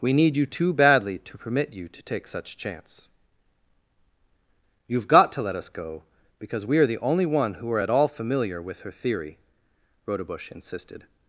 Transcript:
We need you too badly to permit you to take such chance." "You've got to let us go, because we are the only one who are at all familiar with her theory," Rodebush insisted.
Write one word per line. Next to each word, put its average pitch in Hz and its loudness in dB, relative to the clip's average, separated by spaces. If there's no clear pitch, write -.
We 127 2
need 151 6
you 143 2
too 175 -2
badly 135 6
to - -18
permit 123 -4
you 90 -10
to - -20
take - -8
such - -10
chance." - -12
"You've 120 -2
got 175 6
to 139 -4
let 101 -4
us 87 -8
go, 80 -10
because 104 -6
we 139 2
are 147 8
the 113 -2
only 156 0
one 143 0
who 117 -8
are 110 2
at 104 0
all 143 4
familiar 113 -4
with 87 -10
her 95 -10
theory," 90 -4
Rodebush 92 -6
insisted. - -12